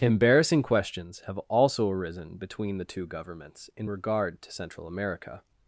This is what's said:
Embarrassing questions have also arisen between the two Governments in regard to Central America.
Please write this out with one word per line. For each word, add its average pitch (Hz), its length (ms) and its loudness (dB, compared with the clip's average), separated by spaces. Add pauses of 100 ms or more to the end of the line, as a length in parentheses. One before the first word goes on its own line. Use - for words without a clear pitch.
Embarrassing 123 600 6
questions 95 640 -2
have 98 100 -6 (100)
also 120 400 4
arisen 90 500 -4
between 98 420 -6
the 87 60 -6
two 90 200 -8
Governments 80 720 -12
in 110 100 -6
regard 101 560 -2
to - 80 -20
Central 82 380 -12
America. 92 560 -6 (240)